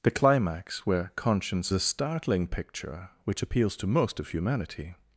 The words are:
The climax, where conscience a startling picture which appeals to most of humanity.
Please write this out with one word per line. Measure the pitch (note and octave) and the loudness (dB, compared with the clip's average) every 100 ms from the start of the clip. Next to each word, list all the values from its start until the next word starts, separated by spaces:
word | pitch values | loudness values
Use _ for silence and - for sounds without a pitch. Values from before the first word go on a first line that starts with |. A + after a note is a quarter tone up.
The | A#2+ | 2
climax, | - C#3 C#3 F#2 E2 - - | 4 4 6 2 -2 -8 -4
where | - F2+ F2+ | 0 0 0
conscience | - A#2+ G2+ - F#2 F2 | -2 2 2 0 -2 0
a | F#2+ | 0
startling | - - C#3+ E3 - F#2+ F2 | 0 -2 -2 -2 0 0 2
picture | - - - - D#2 F2+ _ | -4 -6 -10 -10 -10 -14 _
which | - F#2+ | -4 -2
appeals | - B2 G#2+ - | 0 2 2 0
to | F#2+ | 0
most | C#3+ B2 - | 2 2 -2
of | D2+ | -4
humanity. | E2 F#2+ C3+ D#2 - E2+ F2 _ | -2 0 -2 -4 -10 -12 -14 _